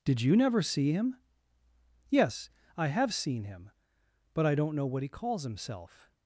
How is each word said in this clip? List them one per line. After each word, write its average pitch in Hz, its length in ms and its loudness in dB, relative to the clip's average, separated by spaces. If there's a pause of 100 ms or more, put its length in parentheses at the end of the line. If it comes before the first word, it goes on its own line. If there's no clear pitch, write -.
"Did 127 160 2
you 135 140 6
never 240 260 4
see 147 300 0
him?" 233 260 -2 (920)
"Yes, 233 400 2 (280)
I 160 100 0
have 214 260 0
seen 120 320 -4
him, 98 260 -14 (640)
but 160 120 0
I 147 100 2
don't 151 200 0
know 143 100 0
what 131 180 -4
he 143 60 -6
calls 233 340 -6
himself." 104 680 -12 (140)